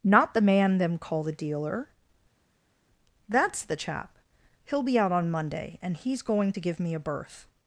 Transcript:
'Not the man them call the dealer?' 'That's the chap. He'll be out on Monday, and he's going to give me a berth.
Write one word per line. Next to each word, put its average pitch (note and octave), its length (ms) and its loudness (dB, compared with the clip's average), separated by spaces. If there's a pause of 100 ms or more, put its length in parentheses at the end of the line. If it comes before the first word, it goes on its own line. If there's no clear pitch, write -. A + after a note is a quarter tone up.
'Not G#3+ 300 6
the A3 80 2
man G3 380 4
them E3+ 180 0
call D#3+ 260 -4
the D#3 80 -4
dealer?' D3+ 600 -6 (1400)
'That's C4+ 380 0
the D#3 100 -4
chap. - 420 -8 (480)
He'll C#4+ 200 -2
be B3+ 140 2
out G3 140 2
on E3+ 200 0
Monday, D#3+ 500 -6
and F3+ 140 -4
he's B3+ 260 -6
going G#3 300 0
to G3 100 -4
give E3+ 200 -4
me E3 160 -4
a D#3+ 40 -6
berth. - 480 -10 (180)